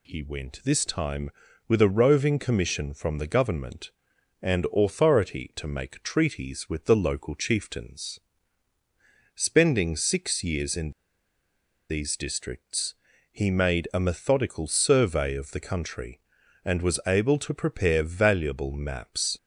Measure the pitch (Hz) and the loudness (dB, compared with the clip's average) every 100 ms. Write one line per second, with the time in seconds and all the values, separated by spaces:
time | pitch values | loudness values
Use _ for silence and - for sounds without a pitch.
0 | _ 85 71 71 67 - 131 143 - - | _ -10 -8 -10 -10 -8 -2 -2 -2 -4
1 | 73 71 71 _ - _ _ 110 101 101 | -4 -4 -8 _ -20 _ _ 4 6 6
2 | 123 147 147 147 - 110 85 - 71 71 | 6 6 4 0 0 2 2 -2 -6 -4
3 | 82 76 76 120 123 80 64 - - _ | -4 -2 0 0 0 -2 -6 -12 -18 _
4 | _ _ _ _ 92 92 - - 101 - | _ _ _ _ 0 0 2 2 2 4
5 | 160 131 95 67 - - 78 69 65 - | 4 6 2 -6 -8 -8 -6 -6 -6 -10
6 | - - 160 - 65 64 - 80 - 110 | -4 0 0 -2 -10 -10 -6 -6 4 4
7 | 82 71 - 76 - 110 - 67 58 - | 4 -2 -6 -8 -2 -2 -2 -12 -12 -14
8 | - - _ _ _ _ _ _ _ _ | -14 -14 _ _ _ _ _ _ _ _
9 | _ _ _ - - 160 165 117 82 78 | _ _ _ -8 2 4 6 4 0 0
10 | - 185 - - 87 73 71 87 78 - | -2 -2 -2 -4 -2 -2 -2 -4 -6 -8
11 | _ _ _ _ _ _ _ _ _ 78 | _ _ _ _ _ _ _ _ _ -6
12 | 73 - 73 - - 62 _ - - - | -4 -6 -6 -8 -8 -12 _ -8 -8 -12
13 | _ _ _ - 101 92 90 87 85 92 | _ _ _ -4 0 2 4 2 0 0
14 | 90 85 - 135 120 - 78 - - 135 | 0 -2 0 2 0 -4 -4 -2 4 4
15 | 110 78 69 69 69 78 - 92 78 - | 4 0 -2 -4 -6 -10 -6 -6 -6 -10
16 | 62 62 _ _ _ _ 98 90 90 78 | -12 -14 _ _ _ _ -4 0 0 -2
17 | - 95 113 147 - 143 160 - 92 80 | 2 2 2 0 -2 -4 -4 0 2 2
18 | 80 87 107 95 76 67 69 71 71 64 | 0 2 4 4 0 -4 -6 -4 -6 -8
19 | 53 - - - | -8 -6 -6 -6